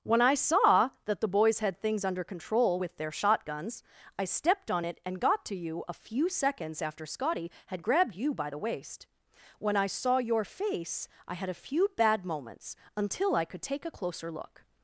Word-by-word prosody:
When 230 +1 +4
I 250 +3 +7
saw 295 0 +6 0.2
that 210 -1 -2
the 220 - +2
boys 215 +3 +4
had 200 -5 -1
things 215 -2 -1
under 185 -1 -1
control 185 +2 +1
with 180 -2 -5
their 155 0 -3
shotguns, 205 +1 0 0.3
I 195 - -1
stepped 360 - +1
on 175 -1 0
it 170 - -6
and 185 0 -4
got 410 - +2
to 200 - -4
you 165 -1 -6
a 175 - -5
few 280 +10 -1
seconds 275 - -1
after 155 0 -5
Scotty 215 - -2 0.2
had 185 -2 -7
grabbed 255 - +3
you 275 +8 -1
by 150 0 -4
the 145 - -8
waist. 225 +9 -6 0.5
When 210 -1 +1
I 195 0 +4
saw 250 +6 +1
your 230 -3 +2
face, 335 - -4 0.2
I 180 - -4
had 190 +1 -5
a 185 - -7
few 365 +9 +2
bad 220 -4 +4
moments 150 -9 -7 0.2
until 285 - +1
I 165 - +2
could 180 - -13
take 280 +4 -4
a 335 - -4
closer 170 - -6
look. 155 - -12
205 Hz, 200 wpm, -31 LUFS, 175-255 Hz, 0.5 s, I